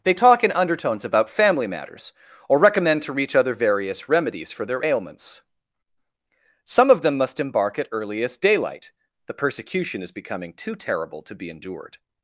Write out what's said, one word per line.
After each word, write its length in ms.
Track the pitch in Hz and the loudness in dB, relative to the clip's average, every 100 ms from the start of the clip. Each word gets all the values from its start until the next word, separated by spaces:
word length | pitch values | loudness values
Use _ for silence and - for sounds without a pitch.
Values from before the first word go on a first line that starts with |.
They 100 | 185 | 0
talk 300 | 185 247 240 | 6 6 6
in 80 | 208 | 4
undertones 520 | 180 180 165 135 110 | 0 0 0 -2 -4
about 240 | 113 107 - | 2 2 2
family 380 | - 208 160 110 | 2 2 2 -2
matters, 440 | 82 67 - - _ - - - | -6 -10 -14 -18 _ -20 -20 0
or 80 | 139 | 6
recommend 460 | 202 208 170 151 | 6 6 2 0
to 100 | 147 | -2
reach 220 | 139 135 | -4 2
other 180 | 139 127 | 2 2
various 560 | 110 113 101 98 95 - | 2 2 2 -2 -6 0
remedies 420 | 160 139 90 78 | 0 0 -6 -12
for 140 | - | -8
their 200 | 107 127 | -6 -4
ailments. 580 | 156 127 82 - - - _ _ _ _ _ _ _ _ _ _ _ _ | -2 -2 -4 -10 -10 -10 _ _ _ _ _ _ _ _ _ _ _ _
Some 260 | - - 269 | 0 4 6
of 120 | 208 | 4
them 160 | 147 139 | 4 0
must 220 | 131 - | -2 -4
embark 380 | 139 110 101 - | -2 0 -2 -4
at 120 | - | -6
earliest 480 | 110 104 107 120 - | -8 -6 -6 -6 0
daylight; 520 | 190 202 87 71 - _ _ _ - | 0 0 -2 -10 -20 _ _ _ -16
the 80 | |
persecution 680 | - 139 - 110 185 170 104 | -6 -6 -6 -8 -6 -6 -8
is 80 | 90 | -10
becoming 440 | - - 98 87 | -14 -10 -10 -10
too 200 | - - | -12 -12
terrible 480 | 220 - 90 80 78 | -10 -6 -6 -6 -12
to 100 | - | -16
be 160 | 98 87 | -14 -14
endured. 480 | 80 87 85 - - _ _ | -12 -14 -14 -16 -20 _ _